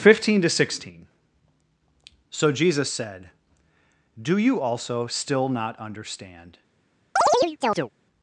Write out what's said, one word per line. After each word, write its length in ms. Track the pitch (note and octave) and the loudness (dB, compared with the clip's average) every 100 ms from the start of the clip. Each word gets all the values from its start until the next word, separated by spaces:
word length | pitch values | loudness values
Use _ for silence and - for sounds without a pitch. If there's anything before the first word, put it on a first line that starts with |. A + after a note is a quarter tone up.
Fifteen 400 | G3+ G#3+ - G#3 | 8 6 4 2
to 80 | E3+ | 2
sixteen 560 | - C#3 - - E2+ - _ _ _ _ _ _ _ _ _ - _ _ | 0 -2 -4 -12 -20 -20 _ _ _ _ _ _ _ _ _ -20 _ _
So 200 | - D#3 | -2 -2
Jesus 400 | C3 F3 C#3+ C3 | 2 0 0 -4
said, 380 | - A2 F#2+ F#2 _ _ _ _ _ _ _ _ A#2 | -6 -10 -12 -20 _ _ _ _ _ _ _ _ -10
"Do 180 | A2+ G3+ | -2 0
you 220 | A#3 A3+ | 2 0
also 460 | B2+ A#2+ - A#2+ | -2 -4 -4 -4
still 420 | A#2+ - - C3+ C3 | -4 -6 -2 0 0
not 300 | B2 A2 - | -2 -4 -8
understand? 800 | A2 G#2 G#2 - G2 E2+ F2 - _ _ _ _ _ - - B4+ E4+ D#4 B3 G3+ B2+ _ _ _ | -14 -14 -14 -14 -16 -18 -20 -20 _ _ _ _ _ 2 4 4 2 0 -2 0 -4 _ _ _